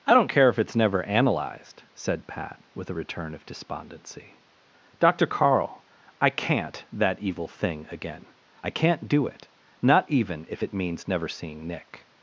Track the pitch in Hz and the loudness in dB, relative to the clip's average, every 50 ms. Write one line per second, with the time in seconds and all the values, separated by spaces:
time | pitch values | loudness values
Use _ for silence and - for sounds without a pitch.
0 | _ - 240 254 185 - - 147 135 127 110 - 107 - - 117 113 104 98 92 | _ 6 4 4 4 4 6 6 6 6 6 2 -2 0 2 2 2 4 2 0
1 | 73 85 101 113 135 131 90 76 71 65 55 - - - - - - _ _ - | 0 2 2 4 4 4 2 0 -2 -6 -8 -14 -20 -20 -20 -20 -20 _ _ -8
2 | - - 87 78 71 - - - 78 76 - _ _ _ _ - 92 - 90 82 | -4 -4 -4 -4 -6 -12 -12 -10 -10 -12 -14 _ _ _ _ -12 -10 -8 -8 -8
3 | 76 - - 87 82 80 78 76 _ - - - - - 78 76 80 73 80 80 | -8 -8 -10 -10 -10 -10 -10 -14 _ -16 -18 -16 -12 -10 -12 -12 -10 -14 -18 -18
4 | - - - - - - - _ _ _ _ _ _ _ _ _ _ _ _ _ | -18 -18 -18 -18 -20 -20 -20 _ _ _ _ _ _ _ _ _ _ _ _ _
5 | 165 165 165 - 175 165 - - 147 139 135 104 - - - - _ _ _ _ | 4 4 6 4 0 0 2 2 4 4 4 4 2 -2 -8 -16 _ _ _ _
6 | _ - _ _ 139 139 - - - - 156 113 82 76 - - - _ - 110 | _ -20 _ _ 0 2 2 0 -2 -2 -2 -2 -2 -6 -12 -16 -16 _ -2 0
7 | 104 95 95 - 104 98 85 - 82 78 - - - 92 82 76 78 - 85 82 | 0 0 0 -2 -4 -6 -4 -4 -8 -10 -6 -4 -4 -4 -4 -6 -10 -12 -12 -10
8 | - 82 78 85 - - _ _ _ _ _ _ - - - - 160 165 170 - | -10 -10 -12 -12 -18 -20 _ _ _ _ _ _ -10 -8 -2 0 0 0 0 0
9 | - 104 143 147 131 - - - - _ _ _ _ _ _ _ - 127 147 185 | -2 0 0 0 0 -2 -6 -12 -20 _ _ _ _ _ _ _ 4 4 4 4
10 | - - 151 131 107 90 87 76 76 - 98 - 110 - - 98 92 87 85 80 | 4 2 0 0 0 0 -4 -8 -6 -10 -6 -6 -6 -4 -4 -4 -4 -4 -4 -6
11 | - - 95 85 82 80 - - - 80 76 78 78 85 87 78 - _ - - | -4 -2 -2 -2 -2 -6 -8 -10 -10 -12 -12 -10 -10 -10 -10 -10 -12 _ -20 -20
12 | - _ _ _ | -20 _ _ _